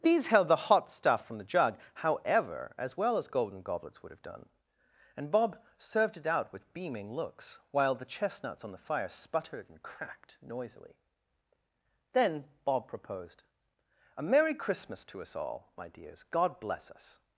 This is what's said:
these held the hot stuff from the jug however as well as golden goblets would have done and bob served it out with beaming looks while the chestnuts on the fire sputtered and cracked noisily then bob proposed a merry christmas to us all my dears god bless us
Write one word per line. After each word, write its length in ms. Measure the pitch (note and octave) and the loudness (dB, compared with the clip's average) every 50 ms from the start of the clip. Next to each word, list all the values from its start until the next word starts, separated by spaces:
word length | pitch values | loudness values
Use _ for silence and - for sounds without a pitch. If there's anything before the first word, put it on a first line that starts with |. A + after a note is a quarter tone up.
these 260 | - E4 E4+ E4 A#3+ | 6 6 4 4 4
held 200 | - A3+ G#3 F3+ | 6 6 6 8
the 200 | D3+ E3 - - | 6 4 4 8
hot 220 | - G#3 F3 - - | 6 6 6 6 0
stuff 360 | - - - D3+ A#2+ A2 - | -14 2 4 4 4 4 0
from 120 | - A#2 | -8 -10
the 60 | G#2+ G2 | -10 -8
jug 340 | - - F3+ D3 A#2 G2 - - - _ | 0 4 4 4 4 2 -4 -18 -20 _
however 760 | - - D#3+ D3 - - A2 F3 A3+ D#3+ G2 D#2+ B1 B1+ - - | -2 0 0 0 0 2 2 2 2 2 0 -8 -8 -8 -10 -6
as 200 | - B2+ C3 - | -6 -6 -6 -2
well 200 | - G3+ A#3+ A#3 | -2 0 0 0
as 100 | F#3+ - | 0 -2
golden 340 | - - C3+ A#2 G2+ F#2+ F#2+ | 0 0 0 0 0 -4 -10
goblets 400 | F2+ G2+ F2+ E2+ - D2+ - - | -6 -6 -6 -4 -6 -10 -16 -14
would 100 | - - | -16 -18
have 120 | - - - | -18 -14 -14
done 240 | - - - - _ _ _ _ _ _ _ _ _ _ _ - _ _ | -14 -14 -14 -16 _ _ _ _ _ _ _ _ _ _ _ -20 _ _
and 140 | - C#3+ D3 | -10 -4 2
bob 300 | E3 G#3+ A#3 A3 - - - _ _ | 4 4 4 4 -2 -8 -20 _ _
served 400 | _ - - - A3 A3 G#3+ G#3+ | _ -16 0 4 4 4 4 2
it 80 | F3 D3 | -2 -2
out 260 | D#3+ E3 D3 A2+ - | 0 2 2 0 -2
with 220 | - G2 _ _ _ | -8 -16 _ _ _
beaming 400 | E3+ F#3 E3 B2 G#2+ G2 G#2 A#2 | -8 -8 -6 -6 -6 -8 -6 -6
looks 460 | D#3 D3+ - - - - - - - _ _ | -6 -6 -6 -8 -14 -14 -14 -14 -16 _ _
while 240 | - C#3 C#3 C3+ C3 | 2 2 4 4 2
the 160 | A#2+ B2+ - | 0 -4 -12
chestnuts 540 | - - G#3 F#3+ - - - B2 - - - | -4 -4 -4 -4 -4 -6 -8 -8 -8 -8 -12
on 80 | G#2+ | -12
the 100 | F#2+ - | -12 -14
fire 280 | _ - D#3 C3 G2+ F#2 | _ -4 -2 -2 -2 -4
sputtered 600 | - - - - - D#3+ D#3 - - A#2+ G2 _ | -6 -10 -8 -2 -2 -2 -2 -4 -12 -12 -14 _
and 140 | D#2+ - - | -20 -18 -16
cracked 560 | - - - D#3 - - _ - - - _ | -16 -12 -12 -12 -14 -14 _ -20 -20 -20 _
noisily 540 | C#3 C3 A2+ B2+ B2 A2 - - G1+ G1+ - _ _ _ _ _ _ _ _ _ _ _ _ _ _ _ _ _ _ _ _ _ _ _ - | -14 -10 -8 -8 -8 -10 -12 -18 -20 -20 -20 _ _ _ _ _ _ _ _ _ _ _ _ _ _ _ _ _ _ _ _ _ _ _ 2
then 320 | B3+ B3 F#3+ D#3 D3 C#3 - _ _ _ | 4 4 4 2 -4 -8 -12 _ _ _
bob 220 | C#3 C3+ B2 - | 0 0 0 -2
proposed 560 | - - G#2+ - - G2+ F#2 F2 E2+ - - _ _ _ _ _ _ _ _ _ _ _ _ _ _ _ | -6 -14 -14 -8 -8 -8 -8 -8 -12 -16 -20 _ _ _ _ _ _ _ _ _ _ _ _ _ _ _
a 80 | - D3 | -8 -2
merry 300 | F3 B3 D4 D#4+ D#4+ D4 | 4 4 4 4 4 -2
christmas 500 | D#4 - - F#3 - - - G#2 - - | -4 -2 -4 -2 -4 -4 -10 -12 -12 -12
to 180 | - - G2 | -14 -12 -12
us 140 | E2 - - | -12 -8 -6
all 380 | D#2+ D2+ B1+ A#1 B1+ - _ _ | -6 -6 -6 -6 -10 -12 _ _
my 140 | - F2+ F2 | -14 -14 -14
dears 340 | - F2 E2 - E2+ - - | -14 -16 -16 -16 -16 -18 -14
god 380 | _ - E3 F3 F3 B2+ - | _ 2 2 2 2 0 -6
bless 280 | A2+ G#2 F2 D#2+ - - | -4 -4 -4 -4 -6 -18
us 300 | - - - - - _ _ _ _ | -18 -16 -18 -18 -18 _ _ _ _